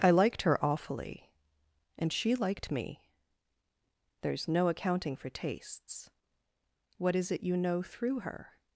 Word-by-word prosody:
I 185 - +10
liked 190 +7 +7
her 150 -5 +4
awfully, 145 +1 -3 0.6
and 165 -1 -1
she 225 +7 +3
liked 200 -6 -1
me." - - -5 1.1
"There's 70 - -2
no 175 +2 +4
accounting 175 -3 0
for 130 - -9
tastes. - - -7 0.9
What 180 0 +2
is 185 -1 +1
it - - -1
you 180 0 +1
know 180 0 +1
through 245 +6 -2
her?" - - -10
180 Hz, 135 wpm, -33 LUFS, 165-190 Hz, 1.1 s, I